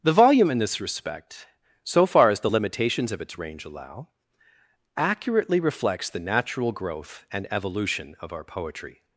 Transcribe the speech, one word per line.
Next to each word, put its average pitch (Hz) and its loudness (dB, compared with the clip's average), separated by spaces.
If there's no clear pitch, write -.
The 160 2
volume, 233 8
in 127 0
this 107 -2
respect, - -10
so 180 4
far 123 8
as 101 0
the 110 0
limitations 110 0
of 87 -8
its - -12
range 80 -10
allow, 73 -16
accurately 196 0
reflects 123 -2
the 90 -6
natural 117 -2
growth 82 -10
and 98 -8
evolution 95 -6
of 82 -12
our 80 -12
poetry. 78 -12